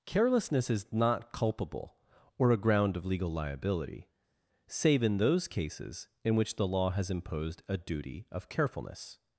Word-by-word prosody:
Carelessness 200 - +3
is 110 -2 -1
not 115 +1 +2
culpable, 110 -1 -3 0.4
or 125 -2 +6
a 120 - +5
ground 100 -2 +3
of 90 - -7
legal 95 -2 -1
liability, 80 +2 -4 0.6
save 145 -6 +4
in 105 -3 +3
those 170 - +4
cases 75 - -7 0.2
in 110 0 +4
which 110 0 +1
the 105 - +1
law 95 0 +1
has 95 +1 -2
imposed 80 -2 -5
a 95 - 0
duty 75 -6 -7
of - - -8
carefulness. - - -4
100 Hz, 155 wpm, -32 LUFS, 90-120 Hz, 0.6 s, or